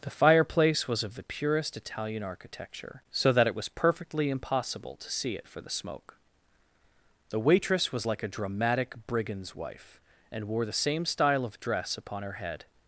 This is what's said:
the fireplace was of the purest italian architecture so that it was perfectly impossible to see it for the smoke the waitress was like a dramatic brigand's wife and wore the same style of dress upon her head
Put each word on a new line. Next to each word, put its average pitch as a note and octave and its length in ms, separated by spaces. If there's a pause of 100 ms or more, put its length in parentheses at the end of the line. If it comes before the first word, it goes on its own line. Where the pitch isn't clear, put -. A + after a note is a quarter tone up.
the - 80
fireplace D#3+ 760
was A#2 160
of G#2+ 120
the - 80
purest D3+ 540
italian A2 460
architecture - 880
so - 200
that A#2+ 140
it G#2+ 100
was G#2+ 140
perfectly D#3 600
impossible B2+ 720
to - 120
see B2 240
it - 120
for - 140
the - 80
smoke - 460 (1120)
the A2 100
waitress F3 540
was A2+ 140
like A2 180
a G#2+ 60
dramatic A2+ 640 (120)
brigand's G#2+ 480
wife D2 440 (320)
and A2 140
wore A2 200
the G#2 80
same D#3+ 320
style C#3+ 400
of G#2+ 140
dress G2+ 380
upon G2+ 260
her G2 100
head F2 320 (220)